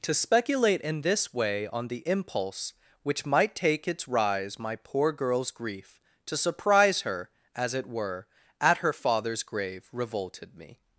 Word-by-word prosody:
To 160 - 0
speculate 230 - +4
in 155 0 -3
this 200 +6 +1
way 105 -3 -1
on 120 +2 -5
the 120 +5 -8
impulse 180 - -2 0.3
which 145 0 -2
might 145 +9 +4
take 155 -2 +1
its 170 -5 -3
rise 100 -4 0
my 110 0 -5
poor 140 +7 0
girl's 130 -3 -1
grief 100 -4 -10 0.3
to 155 - -3
surprise 200 +4 +5
her, 90 -1 -5 0.3
as 125 +1 -2
it 130 -1 -3
were, 100 -6 -6 0.3
at - - +7
her - - +1
father's 115 0 0
grave 95 -3 -6
revolted 115 -7 -7
me. - - -20
125 Hz, 160 wpm, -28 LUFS, 105-160 Hz, 0.3 s, at